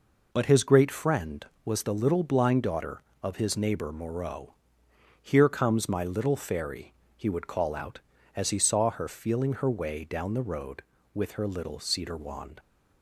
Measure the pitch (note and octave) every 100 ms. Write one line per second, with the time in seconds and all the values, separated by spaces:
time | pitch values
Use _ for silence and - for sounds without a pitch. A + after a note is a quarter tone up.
0 | _ _ _ A#2+ A#2+ C3+ - C3+ C#3+ -
1 | D#3 C3+ D#2+ D2 - _ - G#2+ - G#2
2 | B2+ F3 D3+ C3 B2 B2+ A2 E2 D2+ -
3 | _ _ G2 - G#2+ G#2+ G#2+ G2+ D2+ D#2
4 | E2 E2+ E2 C#2 - _ _ _ _ _
5 | - _ - C#3 C#3+ - B2 A2 - F2+
6 | F2+ F#2 B2+ C#3 - F2+ D2+ B1+ - _
7 | _ _ A2 F2 - - D#2+ D2 - -
8 | _ _ _ - G2 G2+ - G#2 A2+ -
9 | D#2+ - A2+ A#2 C3+ C3+ C3+ G#2+ D#2 D2+
10 | D#2 E2 F#2 A#2 A2 D2+ C#2 B1 _ _
11 | _ G#2 F#2+ - G#2 F2+ D#2+ D2+ - -
12 | E2 E2 D2 D2 C#2+ D2+ _ _ _ _